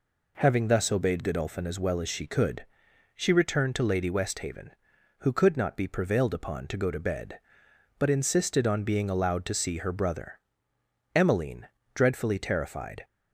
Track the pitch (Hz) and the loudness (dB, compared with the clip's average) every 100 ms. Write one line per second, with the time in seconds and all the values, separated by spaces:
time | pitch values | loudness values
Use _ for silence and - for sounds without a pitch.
0 | _ _ _ - 143 123 113 113 - 101 | _ _ _ 2 2 4 4 2 4 2
1 | 92 90 95 85 78 - 87 92 92 87 | 2 2 0 -2 -2 -4 -6 -2 -2 -2
2 | 82 - 73 - 92 62 - _ _ _ | -4 -6 -4 0 0 -2 -14 _ _ _
3 | _ - - 175 170 151 131 123 117 95 | _ -4 2 4 4 0 0 0 2 2
4 | 90 92 95 - 76 55 - _ _ _ | 0 -2 -2 -6 -8 -10 -16 _ _ _
5 | _ _ 139 - 190 147 95 - 95 - | _ _ -2 4 2 4 -4 -2 -4 -4
6 | 90 110 127 87 - 71 67 98 95 78 | 0 2 2 -2 -6 -8 -8 -4 -4 -2
7 | 85 69 55 - _ _ _ _ _ _ | -4 -4 -8 -16 _ _ _ _ _ _
8 | 139 139 135 175 - 143 117 104 104 104 | 2 2 2 0 2 0 2 0 0 0
9 | 101 92 92 87 90 107 - 82 92 92 | 2 2 2 0 -2 -2 -2 -2 -4 -2
10 | 92 78 - - _ _ _ _ _ _ | -2 -2 -10 -18 _ _ _ _ _ _
11 | _ 160 185 101 73 62 - _ _ - | _ 2 4 4 0 -10 -16 _ _ 2
12 | 127 123 117 98 - 90 71 - 57 50 | 2 4 -2 -2 0 -2 -2 -8 -10 -12
13 | - _ _ | -16 _ _